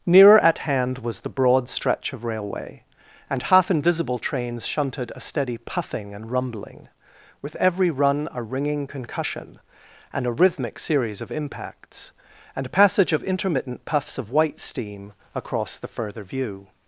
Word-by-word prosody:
Nearer 195 +4 +11
at 165 -3 +4
hand 130 -3 -1
was 115 -1 -4
the - - -7
broad 130 -1 +3
stretch - - -1
of 130 -4 -10
railway, 110 -3 -6 0.5
and - - -2
half 185 +1 +5
invisible 165 -5 +1
trains 120 -1 -4
shunted 135 -4 -2
a - - -12
steady 130 -6 -3
puffing 100 -2 -6
and 110 +3 -11
rumbling, 125 -4 -4 0.6
with 145 +2 -8
every 185 -1 +3
run 140 +1 +1
a 125 - -4
ringing 140 +5 -3
concussion 135 -3 -6 0.5
and - - -2
a 120 - +1
rhythmic 135 - +1
series 120 - 0
of - - -8
impacts, 150 -2 -8 0.4
and 135 - -3
a 125 - -10
passage 195 -2 +6
of 155 - +1
intermittent 185 -9 -2
puffs 150 -2 -2
of 120 -4 -6
white 155 +2 +2
steam 105 -4 -6 0.2
across - - -3
the - - -9
further 110 -2 -7
view. 100 -3 -6
130 Hz, 155 wpm, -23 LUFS, 120-155 Hz, 0.6 s, Nearer